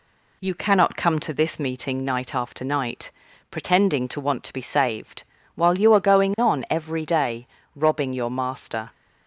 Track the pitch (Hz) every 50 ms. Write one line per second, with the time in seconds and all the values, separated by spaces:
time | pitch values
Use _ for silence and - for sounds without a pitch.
0 | _ _ _ _ _ _ _ _ 190 190 180 - - 208 202 190 170 - - -
1 | - 175 160 151 - - 143 143 160 165 - - 147 131 127 - - 139 131 131
2 | 135 135 131 127 127 - - 131 123 - - - 131 135 147 143 131 120 - _
3 | - - _ _ _ _ _ _ _ _ - 160 - - 180 190 202 190 156 131
4 | 127 123 - 147 135 143 139 117 - - - 135 123 - - 151 135 127 110 110
5 | - _ - - - _ _ _ _ _ _ - 165 175 180 185 208 220 220 196
6 | - 202 196 196 196 196 202 - 240 226 165 135 - - - 165 156 156 160 160
7 | 156 - 170 156 143 123 117 117 123 _ _ _ _ _ _ 143 147 156 147 -
8 | 143 131 131 127 120 120 127 131 127 127 131 - - - - 113 110 117 _ _
9 | _ _ _ _ _